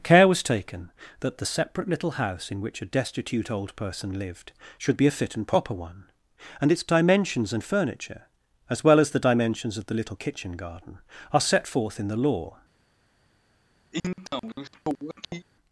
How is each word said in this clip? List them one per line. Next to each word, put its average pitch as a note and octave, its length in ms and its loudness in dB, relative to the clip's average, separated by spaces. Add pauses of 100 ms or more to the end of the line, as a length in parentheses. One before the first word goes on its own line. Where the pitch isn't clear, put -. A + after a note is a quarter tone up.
Care F3+ 240 10
was F#3 140 2
taken F2+ 500 -4 (280)
that - 180 -4
the - 80 -4
separate - 460 -4
little E3+ 220 -2
house G#2 400 -6
in G2+ 100 -6
which G#2+ 200 -8
a G#2 60 -10
destitute A#2+ 640 -2
old G2+ 240 -6
person G2 420 -6
lived F#2+ 360 -10 (240)
should - 200 0
be C#3+ 100 4
a C#3+ 60 6
fit - 240 -6
and G#2+ 120 -4
proper - 260 0
one; F2+ 320 -12 (560)
and C#3+ 100 4
its F3 120 2
dimensions E3+ 680 2
and A2+ 120 -2
furniture, - 640 -4 (440)
as A#2 140 -4
well D3+ 160 8
as D3 100 4
the C3+ 100 0
dimensions A#2 560 2
of G#2+ 120 -8
the A2 80 -6
little A2 200 -6
kitchen - 360 -8
garden, E2+ 480 -12 (340)
are D3 80 6
set - 240 2
forth A2 340 -4
in G2+ 100 -4
the G#2+ 80 -2
law. A#2 420 -2 (3000)